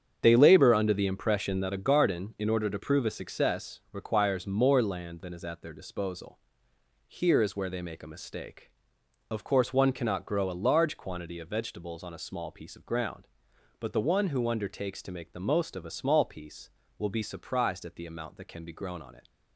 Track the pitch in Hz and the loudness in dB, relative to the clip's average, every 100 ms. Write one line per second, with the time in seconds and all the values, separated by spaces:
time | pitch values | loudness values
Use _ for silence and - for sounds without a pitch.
0 | _ _ 117 117 147 185 131 107 107 98 | _ _ 6 10 10 10 8 6 4 2
1 | 98 95 - 104 - 95 95 98 104 147 | 0 0 0 0 0 -2 -2 -2 2 4
2 | 123 87 101 - 107 110 104 98 - 143 | 4 0 -8 -4 0 0 0 -4 0 0
3 | 117 - 90 - 135 92 - - _ 101 | 0 -4 -10 -2 -2 -2 -8 -18 _ -12
4 | - 107 101 95 101 101 127 135 107 90 | -2 2 2 0 -2 2 4 4 2 -2
5 | 85 85 90 87 87 82 98 78 - - | -8 -10 -10 -8 -8 -8 -12 -14 -10 -4
6 | 98 90 - - _ _ _ _ _ _ | -4 -6 -12 -20 _ _ _ _ _ _
7 | _ - 175 139 104 - 92 90 90 82 | _ -2 4 4 4 0 -4 -4 -6 -8
8 | 80 78 - 87 62 - - _ _ _ | -12 -12 -10 -10 -10 -14 -20 _ _ _
9 | _ _ _ 110 - 135 120 131 135 127 | _ _ _ -8 2 2 4 4 2 2
10 | 117 95 - 101 95 90 110 156 165 - | -2 -2 -2 -2 0 0 2 2 0 -4
11 | - 87 85 85 82 107 117 - 85 85 | -8 -6 -6 -10 -6 -6 -6 -10 -10 -10
12 | 87 82 - 90 80 - 82 - - 120 | -10 -10 -10 -8 -10 -12 -16 -16 -4 -2
13 | 107 - _ _ _ _ _ _ 113 113 | -2 -6 _ _ _ _ _ _ -2 0
14 | 120 196 196 135 120 117 98 - 101 - | 2 0 0 0 -2 -2 -4 -4 -8 -6
15 | - 87 85 90 98 160 160 92 80 - | -10 -10 -10 -6 0 0 -2 -8 -10 -6
16 | 131 151 127 78 76 - - _ _ _ | 0 2 0 -6 -14 -16 -20 _ _ _
17 | 104 110 107 98 - 127 113 92 85 - | -4 -2 -4 -10 -4 0 0 -2 -10 -10
18 | 85 82 78 - 92 85 85 80 95 87 | -10 -10 -10 -12 -14 -10 -12 -8 -8 -8
19 | 65 60 _ _ _ | -12 -18 _ _ _